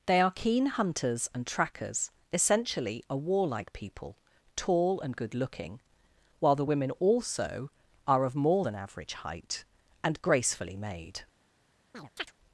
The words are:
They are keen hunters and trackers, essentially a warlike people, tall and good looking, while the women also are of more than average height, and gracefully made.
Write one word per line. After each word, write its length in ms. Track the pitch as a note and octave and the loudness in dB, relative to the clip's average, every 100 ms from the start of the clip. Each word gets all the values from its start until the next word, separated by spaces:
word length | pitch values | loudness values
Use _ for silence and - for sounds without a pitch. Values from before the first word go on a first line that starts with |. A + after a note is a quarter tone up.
| - | 4
They 120 | F3+ | 4
are 120 | F#3 | 4
keen 340 | - A3+ A#3+ | 2 0 2
hunters 640 | C4+ B3+ F#3+ D3+ B2+ A#2 - | 2 2 0 0 0 0 -4
and 120 | B2 | -6
trackers, 640 | B2 - D#3+ - G2+ - - _ _ | -6 -2 -2 -2 -6 -6 -6 _ _
essentially 680 | F3 - G#3 A#3+ - A2+ A2+ - | 0 4 4 2 -4 -4 -6 -4
a 60 | |
warlike 560 | C#3 D#3 G3 F3+ A2+ G2 | -4 0 2 2 -2 -6
people, 440 | - G2+ - D2+ - _ _ _ | -12 -12 -10 -14 -14 _ _ _
tall 440 | - - F3 F3+ F#3+ | -6 2 4 4 0
and 160 | C#3+ A#2+ | -4 -4
good 180 | A2+ | -4
looking, 460 | B2 C3 - E2 A2+ _ _ _ _ _ _ | -2 -4 -6 -12 -14 _ _ _ _ _ _
while 160 | D#3 C#3+ | 4 4
the 100 | |
women 280 | C#3+ D3 C3+ - | 2 0 0 2
also 680 | F#3 A#3+ - - F#2+ F#2 C3+ _ _ _ - | 4 4 0 -4 -4 -6 -10 _ _ _ 2
are 180 | C3 | 4
of 120 | C3 C#3 | 4 2
more 280 | D3 F#3+ | 2 4
than 120 | D3 | 0
average 400 | G#2 G2 - - | -4 -8 -10 -10
height, 500 | - - E2 - - - _ _ _ | -10 -8 -10 -8 -10 -10 _ _ _
and 160 | D#3+ D3+ | -2 0
gracefully 540 | - C#3+ - - E2+ F#2+ | 2 4 2 -4 -8 -6
made. 460 | G#2+ F2 E2 - - _ _ _ _ _ _ - D3+ - - _ _ | -8 -8 -12 -14 -16 _ _ _ _ _ _ -18 -16 -12 -12 _ _